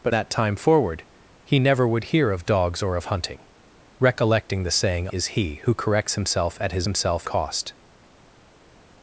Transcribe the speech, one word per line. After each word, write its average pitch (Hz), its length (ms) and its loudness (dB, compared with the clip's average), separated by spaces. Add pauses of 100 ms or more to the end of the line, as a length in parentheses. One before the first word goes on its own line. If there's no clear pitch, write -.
But 117 120 2
that 110 200 0
time 107 260 0
forward, 113 500 2 (380)
he 143 160 2
never 127 260 4
would 113 180 0
hear 151 260 2
of 92 160 -4
dogs 90 360 0
or 92 140 -2
of 85 100 -4
hunting, - 340 -6 (600)
recollecting 110 640 2
the 87 60 -2
saying 90 380 0
"Is 92 200 -4
he 82 380 -4
who 117 100 2
corrects 104 400 0
himself 92 460 -2
at 95 120 -2
his 92 160 -2
himself 92 420 -2
cost." - 500 -6 (1300)